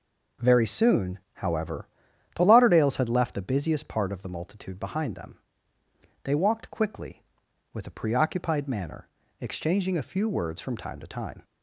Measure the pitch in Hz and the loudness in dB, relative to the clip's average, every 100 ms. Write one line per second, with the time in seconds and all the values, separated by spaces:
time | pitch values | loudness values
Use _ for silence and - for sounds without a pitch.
0 | _ _ _ _ 120 123 113 - 240 165 | _ _ _ _ 4 6 4 2 4 4
1 | 92 90 _ - 92 80 80 78 - _ | 0 -6 _ -6 -2 -2 -2 -6 -8 _
2 | _ _ _ - 185 233 240 170 143 - | _ _ _ 0 8 8 8 6 4 2
3 | 117 120 123 - 95 135 147 156 - 113 | 0 2 0 -4 -2 -2 0 -2 -2 -2
4 | 98 95 92 90 87 - - 92 98 156 | -2 -4 -6 -8 -10 -12 -12 -8 -6 -4
5 | 147 - - - _ _ _ _ _ _ | -4 -6 -12 -18 _ _ _ _ _ _
6 | _ _ - 147 190 220 - - 214 - | _ _ -2 0 0 -2 -8 -4 -4 -4
7 | 76 - _ _ _ _ _ - - - | -12 -12 _ _ _ _ _ -10 -10 -6
8 | 110 120 156 180 - 151 143 113 82 - | -2 0 0 -2 -2 -2 -2 -4 -4 -10
9 | - _ _ _ 127 - - 196 185 180 | -16 _ _ _ -8 -2 0 0 0 -2
10 | - 185 220 135 85 82 - 120 - 71 | -2 -2 -2 -2 -2 -4 -6 -6 -6 -10
11 | - - 101 - _ _ | -10 -8 -8 -10 _ _